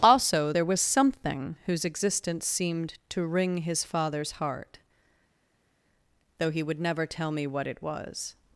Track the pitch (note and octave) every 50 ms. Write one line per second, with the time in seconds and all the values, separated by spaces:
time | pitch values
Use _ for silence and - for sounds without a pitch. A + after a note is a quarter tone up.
0 | - A3 B3+ C4 - - - D#3 D3 D3 D3+ E3+ E3 E3+ F#3+ F3+ - - - C4+
1 | C4+ C4+ B3+ - - D3+ C3+ C3+ C3+ D#3 D#3+ - - - F3 D#3+ - E3+ D3+ -
2 | - G3+ G3 - - F3+ E3 E3 - - - - F3+ F3 E3 E3 E3 D#3 - -
3 | _ _ - G3 E3+ D#3+ E3 F3+ F#3 F#3 F3+ F3 D#3 E3+ E3 - - - - E3
4 | D#3+ D#3 D3 D3 D3+ D3+ - - D#3+ D3 B2+ C3 - _ - - _ _ _ _
5 | _ _ _ _ _ _ _ _ _ _ _ _ _ _ _ _ _ _ _ _
6 | _ _ _ _ _ _ _ - E3+ D#3+ D3+ D#3+ D#3 D3+ D#3+ D3+ F3 E3+ E3 D#3+
7 | D#3+ D3+ - - D#3+ D#3 D3+ D3+ D3 C#3+ C3+ C#3 C#3 C#3 - - - D#3 D3+ -
8 | - - - - - - - _ _ _ _